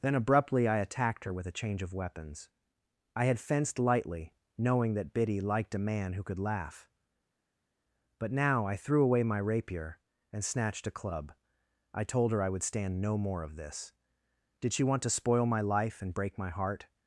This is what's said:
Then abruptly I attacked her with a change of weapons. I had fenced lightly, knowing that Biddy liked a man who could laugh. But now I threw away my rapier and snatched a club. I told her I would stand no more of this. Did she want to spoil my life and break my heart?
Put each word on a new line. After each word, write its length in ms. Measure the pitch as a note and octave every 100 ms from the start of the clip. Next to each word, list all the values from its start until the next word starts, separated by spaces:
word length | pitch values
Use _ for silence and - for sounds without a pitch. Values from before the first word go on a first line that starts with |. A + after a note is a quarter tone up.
Then 140 | C3+
abruptly 520 | C#3 A2+ C#3 C#3 C3 A#2
I 120 | A2
attacked 460 | G2 - A#2 A2
her 80 | G2+
with 140 | F#2 F2+
a 40 |
change 300 | - A2 G2
of 120 | F#2
weapons. 560 | F#2 F2+ E2 D#2 D2+ - _ _ _ _ _ _
I 100 | -
had 140 | B2 A#2
fenced 400 | - D3 D3 -
lightly, 540 | B2 B2 - E2+ E2 _ _ -
knowing 380 | A#2+ B2+ A2+
that 180 | G#2 E2
Biddy 260 | A#2 A2 G2+
liked 340 | G2 G#2+ A2
a 60 | G2+
man 340 | G#2 G#2+ F#2+
who 100 | F#2+
could 160 | G2+ F#2
laugh. 500 | G#2 G#2 D2+ - - _ _ _ _ _ _ _ _ _ _ _ _ _
But 140 | A2
now 340 | C3+ C#3+ C3 G2+
I 100 | G2+
threw 260 | - D3
away 200 | C3+ B2
my 160 | A2+ G#2
rapier 600 | G2+ A2+ - F2+ D#2+ - _ _ _
and 120 | G#2+
snatched 420 | G2+ - A2 - G#2+
a 80 |
club. 380 | - G#2 E2 D2 - _ _ _ _ _
I 120 | G2+
told 280 | G#2+ B2+ A#2+
her 100 | A2
I 60 | F#2+
would 140 | F#2+
stand 380 | - A2 G2 F#2
no 160 | G#2 G#2
more 260 | G2+ F#2
of 140 | D#2 D#2
this. 360 | D2+ - - _ _ _ _ _ _ _
Did 120 | B2
she 100 | -
want 200 | C3 C3+
to 80 | A#2+
spoil 360 | - B2 A#2+ A#2+
my 140 | A2+
life 420 | G#2 G#2 A2 -
and 120 | F#2+
break 240 | F2+ G2 -
my 120 | F#2
heart? 380 | F2 F#2+ G#2 - _